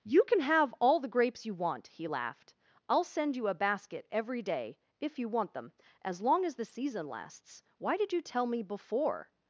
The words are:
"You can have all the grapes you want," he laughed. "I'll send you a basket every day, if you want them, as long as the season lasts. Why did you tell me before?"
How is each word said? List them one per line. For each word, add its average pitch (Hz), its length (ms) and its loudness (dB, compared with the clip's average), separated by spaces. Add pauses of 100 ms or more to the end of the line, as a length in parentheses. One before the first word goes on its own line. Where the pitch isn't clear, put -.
"You 294 200 6
can 453 160 4
have 294 400 4
all 277 200 6
the 262 80 -4
grapes 240 380 0
you 220 80 -4
want," 165 340 -4
he 160 200 -10
laughed. 123 480 -6 (340)
"I'll 302 160 4
send 294 320 -2
you 233 120 -2
a 190 60 0
basket 190 580 -2
every 226 300 -2
day, 139 360 -4 (220)
if 294 200 -6
you 233 80 -2
want 214 260 -2
them, 120 180 -10 (300)
as 185 200 -6
long 330 240 2
as 294 100 -4
the 233 120 -8
season 214 440 -6
lasts. - 540 -14 (140)
Why 220 180 -2
did 403 160 -2
you 349 100 0
tell 247 240 -2
me 240 160 -2
before?" 190 680 -4 (200)